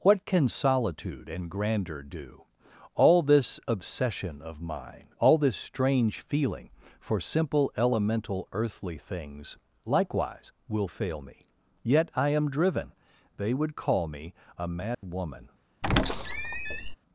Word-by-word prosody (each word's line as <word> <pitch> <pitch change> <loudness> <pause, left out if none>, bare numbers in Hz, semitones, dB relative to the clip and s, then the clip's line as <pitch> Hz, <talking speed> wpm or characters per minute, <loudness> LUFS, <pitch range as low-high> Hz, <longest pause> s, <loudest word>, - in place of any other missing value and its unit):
What 205 0 +6
can 180 -8 +4
solitude 125 - -1
and 85 +1 -6
grandeur 100 -6 -2
do? 70 0 -13 0.5
All 175 +1 +8
this 145 -5 +5
obsession 100 - -2
of 80 -1 -11
mine, 85 -2 -9
all 160 - +7
this 140 -7 +2
strange 130 -5 +1
feeling 145 -2 -2 0.3
for 110 - -1
simple 150 - +1
elemental 110 -4 +1
earthly 100 -5 -4
things 75 -3 -10 0.3
likewise - - 0 0.2
will 105 -2 0
fail 80 -2 -5
me. 70 - -19 0.4
Yet 155 +7 +4
I 140 +3 +3
am 150 0 +2
driven. 165 +7 0 0.4
They 105 +4 -1
would 155 +3 -1
call 85 - +1
me 75 +3 -10 0.2
a 85 0 -4
mad 95 +2 -5
woman." 90 -6 -7
110 Hz, 125 wpm, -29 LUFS, 85-140 Hz, 0.5 s, All